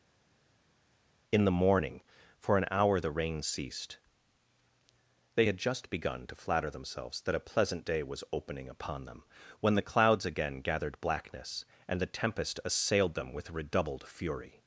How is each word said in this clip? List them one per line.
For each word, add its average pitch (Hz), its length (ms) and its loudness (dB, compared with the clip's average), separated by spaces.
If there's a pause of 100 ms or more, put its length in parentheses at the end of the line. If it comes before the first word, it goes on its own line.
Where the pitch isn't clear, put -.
(1300)
In 104 120 8
the 98 80 6
morning, 90 500 4 (360)
for - 180 2
an 92 140 2
hour 98 300 4
the 80 120 0
rain 80 300 -2
ceased. - 560 -8 (1400)
They 113 100 6
had 98 120 2
just - 320 -4
begun 69 380 -4
to - 80 -14
flatter 78 340 0
themselves 65 520 -10
that 90 140 -2
a - 140 -4
pleasant 92 360 0
day 80 180 -2
was 69 300 -8
opening 69 360 -6
upon 67 360 -8
them, 60 180 -16 (380)
when 107 140 6
the 101 80 4
clouds 110 420 4
again 76 360 -2
gathered 78 380 -2
blackness, - 680 -4 (220)
and 92 140 0
the 90 60 0
tempest - 580 -4
assailed 95 500 0
them 64 180 -6
with 73 180 -8
redoubled 80 540 -2
fury. 67 600 -8